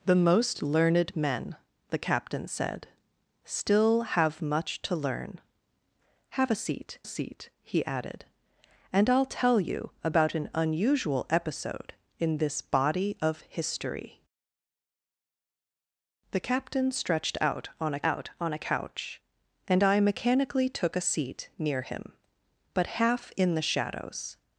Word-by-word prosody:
"The 180 - +6
most 180 +8 +4
learned 165 +3 +3
men," 145 -6 -2 0.3
the - - -1
captain - - -2
said, - - -4 0.6
"still 220 +3 +4
have 160 -8 +1
much 155 +2 -1
to 180 - -1
learn. 140 -6 -4 0.9
Have 260 -1 +1
a 225 - +3
seat - - -5
seat," - - -7
he - - 0
added, - - -6 0.7
"and 200 +4 +5
I'll 260 +2 +5
tell 245 -2 +3
you 185 - -3
about 160 0 +3
an 160 -2 -3
unusual 160 - +1
episode 165 -3 -2 0.2
in 160 -2 +1
this 150 -1 -1
body 180 +10 +1
of 155 0 0
history." 160 -1 -5 2.1
The - - +1
captain 260 +1 0
stretched 170 -11 0
out 150 -2 0
on 155 -2 -1
a 145 - -2
out 165 - 0
on 165 -2 -1
a 150 - -6
couch, - - -3 0.5
and 185 0 +4
I 200 +1 +6
mechanically 255 +5 +2
took 180 -8 -2
a 180 - +1
seat 140 -6 -1
near 145 -5 -1
him, - - -9 0.6
but 180 +3 0
half 240 +1 +2
in 180 -3 +3
the 160 0 0
shadows. - - -3
170 Hz, 130 wpm, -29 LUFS, 155-225 Hz, 2.1 s, The